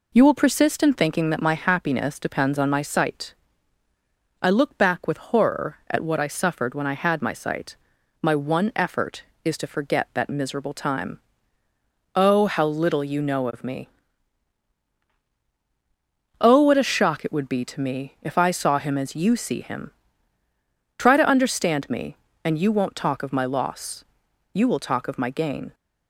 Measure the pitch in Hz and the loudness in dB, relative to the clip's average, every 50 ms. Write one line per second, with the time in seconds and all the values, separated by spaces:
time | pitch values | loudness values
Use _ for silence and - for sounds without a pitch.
0 | _ _ _ 226 262 294 269 - - 262 - - 294 302 - - 220 196 - - | _ _ _ 8 8 8 6 4 2 0 4 4 2 2 2 2 2 2 4 4
1 | 175 160 - 170 160 156 160 - 160 156 160 160 - - 180 175 _ 151 131 113 | 0 0 2 0 0 0 0 0 0 0 0 0 0 0 0 0 _ -2 -2 0
2 | 110 143 - - - - - 151 139 135 143 143 139 139 143 143 147 - - - | -2 -4 -6 -6 -8 -4 -2 0 0 0 0 0 0 0 0 -2 -4 -2 -2 0
3 | 151 - - _ - - _ _ _ _ _ _ _ _ _ _ _ _ _ _ | -2 -2 -4 _ -18 -18 _ _ _ _ _ _ _ _ _ _ _ _ _ _
4 | _ _ _ _ _ _ _ _ - 180 190 226 294 - - _ 208 185 180 - | _ _ _ _ _ _ _ _ 0 2 4 2 2 0 2 _ 2 2 2 -2
5 | - - 156 - - - - 226 185 123 - - - 156 - _ _ _ - - | -4 -6 -6 -6 -4 0 2 4 4 4 2 -2 -6 -6 -8 _ _ _ -4 -4
6 | - 160 160 151 147 147 - - - 180 - - 120 123 - 143 143 139 139 - | -2 -2 -2 -2 -2 -4 -4 -2 -2 -2 -2 -2 -4 -4 -4 -4 -4 -4 -4 -2
7 | - 170 165 151 123 113 - - - - 80 - - - - _ _ _ _ _ | 0 -2 0 0 -2 -6 -6 -6 -6 -6 -6 -6 -8 -14 -20 _ _ _ _ _
8 | _ _ _ _ - 160 151 147 143 147 160 165 196 220 - - 185 - - - | _ _ _ _ 0 0 0 0 0 0 0 0 0 -2 -2 -2 -4 -2 -2 -4
9 | 90 - - - - _ _ _ _ 160 151 - - - - 156 143 - 160 143 | -4 -4 -8 -16 -20 _ _ _ _ -6 -4 -4 -10 -8 -8 -8 -4 -2 -2 -2
10 | - _ _ 127 117 - 143 143 139 127 - 139 135 139 147 - - 147 135 - | -2 _ _ -6 -4 -4 -4 -6 -6 -6 -8 -8 -10 -10 -12 -6 -4 -4 -4 -4
11 | 90 - - - _ _ _ _ _ _ _ _ _ _ _ _ _ _ _ _ | -6 -10 -12 -14 _ _ _ _ _ _ _ _ _ _ _ _ _ _ _ _
12 | _ _ _ 185 190 196 202 208 208 196 - - 156 156 151 156 165 170 156 147 | _ _ _ 2 4 4 4 4 2 2 2 0 0 0 0 0 0 0 0 0
13 | 143 143 143 147 147 143 139 135 127 120 - - - 123 131 131 - _ _ _ | -2 -2 -4 -2 -2 -2 -2 -2 -2 -4 -6 -8 -10 -10 -10 -10 -12 _ _ _
14 | _ _ _ _ _ _ _ _ _ _ _ _ _ _ _ _ _ _ _ _ | _ _ _ _ _ _ _ _ _ _ _ _ _ _ _ _ _ _ _ _
15 | _ _ _ _ _ _ _ _ _ _ _ _ _ _ _ _ _ _ _ _ | _ _ _ _ _ _ _ _ _ _ _ _ _ _ _ _ _ _ _ _
16 | _ _ _ _ _ _ _ _ - 233 247 285 302 285 285 277 254 - - - | _ _ _ _ _ _ _ _ 6 8 8 8 6 6 4 4 2 0 0 0
17 | 202 170 151 - - - - 151 135 127 135 123 123 - - 143 135 131 127 131 | 0 0 0 -2 -6 -4 -4 -4 -4 -2 -4 -4 -4 -6 -6 -6 -6 -4 -4 -6
18 | 139 139 _ _ - 139 - 180 175 180 175 - - 160 143 143 139 147 139 139 | -10 -12 _ _ -12 -2 2 2 2 2 0 0 0 0 0 2 0 -2 -2 -2
19 | 135 - - 151 170 220 240 226 - - 123 - - - 117 - - - _ _ | -4 -6 -6 -2 0 0 0 0 -2 -6 -8 -8 -8 -10 -10 -10 -10 -14 _ _
20 | _ _ _ _ _ _ _ _ _ _ _ _ _ _ _ _ _ _ _ - | _ _ _ _ _ _ _ _ _ _ _ _ _ _ _ _ _ _ _ 2
21 | - 240 269 294 302 - 277 262 262 247 - - - 175 156 143 - - 117 - | 4 6 6 6 4 4 4 2 2 0 -2 -2 -2 -2 -2 -2 -4 -6 -8 -8
22 | - - 147 _ _ _ _ _ _ 165 160 151 180 220 214 208 190 165 - - | -8 -10 -14 _ _ _ _ _ _ -4 -2 0 0 0 0 0 -2 -2 -4 -4
23 | - 160 139 - - 135 143 135 131 127 135 131 131 - - - - - - - | -4 -4 -4 -4 -6 -6 -4 -4 -2 -2 -2 -2 -4 -4 -8 -12 -14 -14 -14 -16
24 | _ _ _ _ _ _ _ _ _ _ _ 180 240 254 180 139 - - 139 123 | _ _ _ _ _ _ _ _ _ _ _ -2 0 0 0 -2 -2 -2 -4 -2
25 | - - 135 - 127 123 135 - 160 151 135 135 - - _ _ _ _ _ _ | -2 -6 -6 -4 -6 -4 -4 -4 -4 -4 -4 -6 -10 -12 _ _ _ _ _ _
26 | _ | _